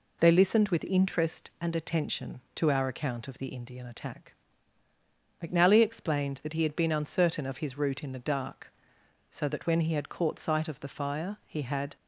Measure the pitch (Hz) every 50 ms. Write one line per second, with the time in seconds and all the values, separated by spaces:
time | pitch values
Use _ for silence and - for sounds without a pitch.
0 | _ _ _ _ - 170 170 175 190 - - 220 208 - 180 156 - - 190 185
1 | 190 185 - - 165 160 - - _ - _ _ 170 170 160 165 - - - 165
2 | 147 - - - 131 127 123 127 _ _ _ - 170 151 139 135 135 131 127 -
3 | - 135 120 117 - - 123 - 135 - - 123 120 123 123 127 123 123 120 -
4 | - 131 - - _ - _ _ _ _ _ _ _ _ _ _ _ _ _ _
5 | _ _ _ _ _ _ _ _ - 156 175 175 175 185 208 220 226 220 - -
6 | _ - 147 143 143 139 139 - - 151 156 160 160 156 143 - 165 160 160 151
7 | 151 - - - 180 165 - - 135 131 131 - 165 139 127 139 147 143 135 -
8 | - 135 131 127 - - 143 139 127 123 - _ - - _ _ _ _ _ _
9 | _ _ _ _ _ _ - - 151 143 - - - 170 165 170 160 160 160 151
10 | 143 - - - 175 151 - - - - 156 156 156 - 143 - - 135 - -
11 | 143 143 143 151 165 190 208 _ _ _ - 156 135 120 147 135 143 151 - _
12 | _